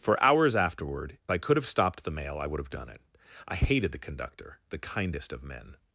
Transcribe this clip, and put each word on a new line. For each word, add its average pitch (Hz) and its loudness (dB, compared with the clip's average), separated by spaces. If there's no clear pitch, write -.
For - 4
hours 143 6
afterward, 73 -2
I 92 2
could 147 2
have 139 0
stopped - 0
the 80 -6
mail, 73 -6
I 73 -6
would 73 -4
have 71 -8
done - -10
it. - -20
I - -8
hated 95 2
the - -10
conductor, - -12
the - -8
kindest 90 -6
of 67 -12
men. 62 -16